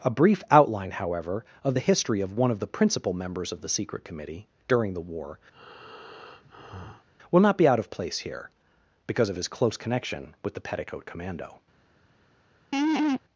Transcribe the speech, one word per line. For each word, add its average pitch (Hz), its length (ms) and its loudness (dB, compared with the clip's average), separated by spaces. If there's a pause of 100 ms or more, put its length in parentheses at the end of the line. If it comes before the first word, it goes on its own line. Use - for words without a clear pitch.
A 127 60 2
brief 170 400 4
outline, 110 420 6
however, 87 540 -4 (180)
of 135 120 0
the 127 80 0
history 123 400 0
of 95 100 -4
one 123 200 2
of 104 100 -2
the 98 100 -6
principal - 420 0
members 90 380 -6
of 85 80 -8
the - 80 -12
Secret - 380 -6
Committee, 78 420 -12 (220)
during 113 240 2
the 87 80 -6
war, 82 380 -10 (1900)
will 175 100 8
not 202 180 4
be 170 80 6
out 123 120 6
of 101 120 -6
place - 280 -8
here, - 300 -12 (560)
because 110 240 2
of 90 80 -6
his 87 120 -6
close - 280 -2
connection 80 680 -8
with - 120 -6
the - 60 -10
"Petticoat 76 440 -10
Commando." 85 560 -12 (1700)